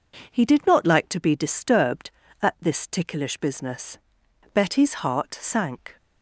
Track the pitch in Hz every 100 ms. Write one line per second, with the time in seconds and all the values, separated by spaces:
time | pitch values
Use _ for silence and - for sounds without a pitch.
0 | _ - - - 233 294 - 359 165 160
1 | - 180 165 151 151 - - 226 127 -
2 | - _ _ _ 208 - 170 - - -
3 | 170 156 139 - 143 - 131 127 - -
4 | _ _ _ _ _ 202 196 - 285 -
5 | 147 127 - - - 226 160 123 - -
6 | _ _